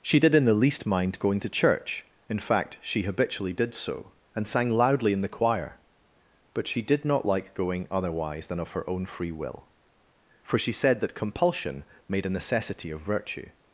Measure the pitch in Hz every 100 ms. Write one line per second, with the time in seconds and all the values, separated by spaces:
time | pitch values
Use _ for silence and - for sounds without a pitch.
0 | - 151 156 151 127 107 131 - 110 95
1 | 92 - 101 98 101 - 156 85 - -
2 | - _ _ 110 - 107 - - - 113
3 | 95 95 120 - 95 87 117 - - 65
4 | - _ _ 113 107 127 123 113 123 139
5 | 113 98 98 - 117 107 69 - _ _
6 | _ _ _ _ _ - - 117 107 143
7 | 147 143 101 95 - - 90 90 90 95
8 | 90 82 78 78 - 87 82 90 - 92
9 | 92 - 87 80 69 - - _ _ _
10 | _ _ _ _ - 117 - 110 135 117
11 | 104 - 107 - 175 - - 69 - -
12 | - 98 95 92 - 113 - 98 80 78
13 | 82 104 - - - _ _